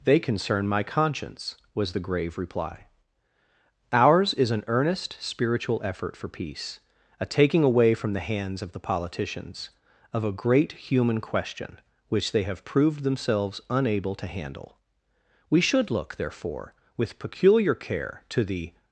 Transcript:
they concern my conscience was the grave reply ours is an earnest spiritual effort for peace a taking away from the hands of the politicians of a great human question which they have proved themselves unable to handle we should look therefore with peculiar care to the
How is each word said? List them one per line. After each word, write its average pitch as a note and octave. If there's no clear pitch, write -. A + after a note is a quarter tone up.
they C#3+
concern G2+
my G2+
conscience -
was G2+
the G2+
grave F2
reply F2
ours D#3+
is B2
an G#2+
earnest C#3+
spiritual A#2
effort F#2+
for -
peace -
a G#2+
taking D3
away A#2
from G#2
the F#2+
hands G2
of F#2
the -
politicians F2+
of A2
a G#2+
great B2
human A#2+
question -
which G#2+
they G#2
have F#2+
proved D3
themselves A2
unable G#2+
to F#2
handle D2+
we E3+
should B3+
look F#2
therefore D2
with -
peculiar G3
care -
to A#2
the F2+